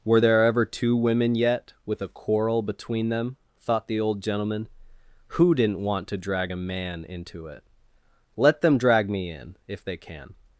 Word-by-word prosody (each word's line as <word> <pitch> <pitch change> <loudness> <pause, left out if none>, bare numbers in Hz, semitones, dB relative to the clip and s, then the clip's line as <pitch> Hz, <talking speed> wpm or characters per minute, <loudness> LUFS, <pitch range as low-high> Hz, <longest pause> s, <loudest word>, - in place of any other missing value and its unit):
"Were 115 0 +5
there 115 -1 +6
ever 115 0 +4
two 120 +1 -1
women 120 0 +2
yet 120 +1 0
with - - -5
a - - -4
quarrel 110 +1 -1
between 110 +2 -4
them," 115 +3 -3 0.2
thought 115 -2 -2
the 110 - -1
old 110 -2 -1
gentleman, 105 +1 -4 0.6
"who 170 0 +4
didn't 105 -8 0
want 100 -3 -3
to 100 - -5
drag 95 -1 -3
a 90 - -6
man 90 -2 -6
into 85 -1 -13
it? - - -16 0.7
Let 150 +1 +4
them 160 -5 +5
drag 115 -4 +4
me 95 -4 -4
in, 75 -6 -16
if - - -10
they - - -7
can!" - - -16
110 Hz, 180 wpm, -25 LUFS, 95-115 Hz, 0.7 s, there